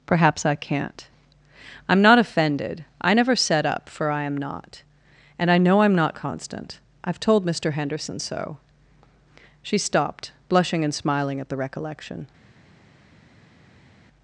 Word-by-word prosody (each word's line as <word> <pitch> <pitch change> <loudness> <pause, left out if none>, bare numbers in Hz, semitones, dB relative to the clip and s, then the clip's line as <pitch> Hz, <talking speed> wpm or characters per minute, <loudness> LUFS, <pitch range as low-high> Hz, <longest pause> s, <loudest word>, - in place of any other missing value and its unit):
"Perhaps 165 -3 +3
I 150 -2 +2
can't. 145 -1 -6 0.8
I'm 185 +2 +5
not 225 +4 +9
offended. 155 -6 -1 0.2
I 195 - +4
never 245 +3 +4
set 160 -8 +2
up 145 - -3
for 155 - -4
I 150 0 -2
am 145 0 -5
not, 140 +1 -10 0.6
and 175 0 +2
I 175 - +6
know 180 +3 +5
I'm 205 -2 +5
not 160 -3 0
constant. - - -10 0.2
I've 175 -1 -6
told 215 -4 +3
Mister 165 -1 -2
Henderson 150 0 -6
so" 155 - -7 1.1
She 205 +8 -1
stopped, 150 -5 -2 0.2
blushing 180 -2 +2
and 150 -1 -2
smiling 140 -2 -2
at 135 - -11
the 135 - -6
recollection. 135 +3 -9
155 Hz, 140 wpm, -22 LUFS, 145-180 Hz, 1.1 s, not